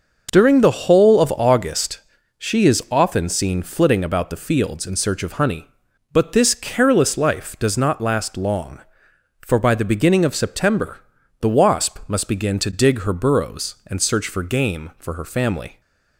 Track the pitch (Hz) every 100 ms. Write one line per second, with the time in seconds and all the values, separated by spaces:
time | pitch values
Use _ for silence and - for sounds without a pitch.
0 | _ _ - 180 247 277 208 - - 180
1 | 214 214 143 - 120 127 92 76 - -
2 | _ _ _ _ - 220 185 110 - 127
3 | 180 104 87 - 95 90 - - 165 104
4 | 87 87 - 82 - 156 101 78 - 92
5 | 104 95 90 - 139 82 - _ _ _
6 | _ 156 165 220 240 - - - 262 226
7 | 135 - 147 - - - 110 110 135 -
8 | 113 110 - - 101 101 69 67 _ _
9 | _ _ _ _ - 120 120 113 104 107
10 | 156 190 160 - 113 - - 214 - -
11 | _ _ _ _ 110 113 202 90 - -
12 | - 104 - 92 104 98 107 95 131 127
13 | 95 90 123 135 64 - - - _ 95
14 | - 113 - 95 90 127 131 82 80 _
15 | - 85 82 123 120 85 58 _ _ _
16 | _